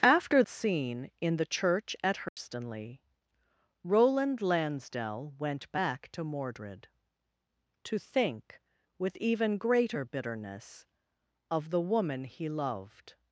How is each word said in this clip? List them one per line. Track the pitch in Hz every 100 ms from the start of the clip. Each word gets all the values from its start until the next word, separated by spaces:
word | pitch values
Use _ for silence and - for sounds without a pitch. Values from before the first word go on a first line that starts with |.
After | 160 339 - 277 240
scene | - 220 165 127 120 135 _
in | 165 160
the |
church | 160 - 180 185 - -
at | 185 196
Hurstonleigh, | - - - 123 120 110 110 127 _ _ _ _ _ _ _ _
Roland | 175 208 247 269 277 254
Lansdell | 196 170 156 143 - 123 110 107 147 139
went | 147 143 -
back | - 180 127 -
to | -
Mordred; | 160 143 131 113 104 98 - _ _ _ _ _ _ _ _ _
to | - 214
think, | - 269 208 110 _ - _ _ _ _
with | 185 -
even | 226 226 220 208
greater | 233 247 233 -
bitterness, | 123 139 120 113 104 98 - - _ _ _ _ _ _ _
of | 165 156
the | 175
woman | 175 226 175 131
he | 131 - 160
loved. | 151 139 104 98 - - - _